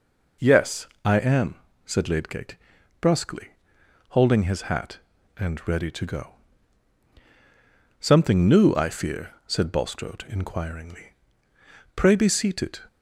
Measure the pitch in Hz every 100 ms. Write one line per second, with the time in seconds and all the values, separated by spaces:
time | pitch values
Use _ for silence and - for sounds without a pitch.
0 | _ _ _ _ 123 127 - - - _
1 | 104 104 127 135 87 - _ _ - -
2 | 85 80 - - - - _ _ _ _
3 | 165 165 - - - _ _ _ _ _
4 | _ 127 127 117 92 98 - 73 - -
5 | _ _ _ - 92 78 - 85 82 -
6 | 87 78 - _ _ _ _ _ _ _
7 | _ _ _ _ _ _ _ _ _ _
8 | - 151 - 92 90 180 190 76 80 -
9 | 80 71 - _ _ - 90 73 62 -
10 | - - - 98 92 90 82 80 82 87
11 | - _ _ _ _ _ - - _ -
12 | 185 202 214 - 101 - - - - _